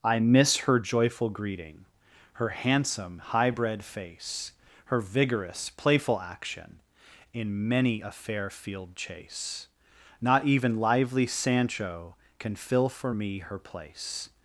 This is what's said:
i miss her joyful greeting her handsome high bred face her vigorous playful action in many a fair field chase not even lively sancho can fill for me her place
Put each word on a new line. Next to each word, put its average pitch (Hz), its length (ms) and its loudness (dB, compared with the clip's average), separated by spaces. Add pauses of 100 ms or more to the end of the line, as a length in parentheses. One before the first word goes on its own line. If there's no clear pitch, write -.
i 113 160 4
miss 127 380 8
her 123 220 4
joyful 117 500 2
greeting 95 560 -8 (480)
her 113 160 -2
handsome 110 720 0
high 120 280 4
bred 113 340 -2
face - 680 -10 (340)
her 123 140 2
vigorous 107 760 0
playful 143 440 2
action 87 560 -12 (580)
in 104 340 -2
many 120 340 2
a 104 120 -10
fair 101 380 -6
field 95 460 -12
chase - 680 -12 (560)
not 131 240 4
even 123 340 4
lively 123 460 2
sancho 104 920 -2 (220)
can 107 160 -6
fill 127 340 0
for 127 260 -6
me 104 260 -4
her 92 200 -10
place - 720 -12 (160)